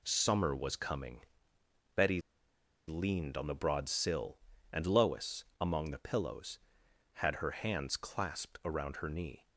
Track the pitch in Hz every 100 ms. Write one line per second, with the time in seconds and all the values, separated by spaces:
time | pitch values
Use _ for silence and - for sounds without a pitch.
0 | - - - 104 85 67 67 - - 73
1 | 64 62 - _ _ _ _ _ _ -
2 | 98 92 - _ _ _ _ _ - 80
3 | 98 92 76 67 73 71 80 73 69 -
4 | - 78 50 - - - - - 87 107
5 | 107 65 - - - _ 87 80 78 71
6 | - 120 76 - - - - _ _ _
7 | _ - 80 - 76 - 110 90 69 -
8 | - - 92 - - - 87 78 71 71
9 | 78 78 80 - _